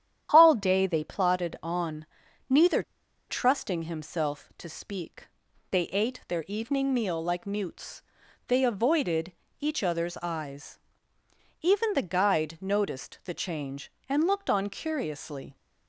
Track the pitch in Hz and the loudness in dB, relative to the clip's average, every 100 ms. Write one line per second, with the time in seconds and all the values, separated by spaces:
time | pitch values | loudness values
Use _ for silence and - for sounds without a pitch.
0 | _ _ - 311 330 240 190 190 190 160 | _ _ 6 8 10 6 2 2 2 0
1 | 151 - 180 180 175 - 170 175 170 156 | -2 0 0 2 -2 -6 -4 -2 -2 -6
2 | 156 _ _ _ _ 269 339 269 - _ | -12 _ _ _ _ 4 4 2 -2 _
3 | _ _ _ - 247 285 - 170 160 156 | _ _ _ 0 2 2 -2 -4 -4 -6
4 | 151 170 151 143 - - 165 - - 196 | -6 -2 -2 -4 -14 -16 -14 -14 -8 -8
5 | 165 - - _ _ _ _ 185 170 202 | -8 -12 -20 _ _ _ _ -2 0 0
6 | 233 254 - 170 156 208 226 277 269 254 | -2 -4 -6 -4 -4 -6 -2 0 2 0
7 | 208 165 170 180 202 208 190 - - - | 0 -2 -2 -2 -4 -4 -4 -8 -14 -14
8 | _ _ - _ - 254 254 196 247 320 | _ _ -20 _ -2 2 2 2 2 2
9 | 190 165 170 _ _ _ 294 294 185 165 | 2 -2 -2 _ _ _ -4 -2 -2 0
10 | 170 - 175 160 147 139 - - _ _ | -2 -4 -6 -4 -6 -10 -14 -20 _ _
11 | _ _ _ _ _ _ 339 392 440 339 | _ _ _ _ _ _ 2 2 2 0
12 | 185 180 202 170 156 165 190 202 185 131 | 0 2 2 2 0 -6 -2 0 0 -4
13 | - - - 170 - 156 139 139 - _ | -10 -12 -10 -6 -4 -4 -4 -8 -12 _
14 | _ 285 330 403 - 202 202 - 320 311 | _ 0 2 0 0 0 0 -6 -4 -4
15 | 165 147 - 143 135 - _ _ | -4 -6 -8 -10 -10 -16 _ _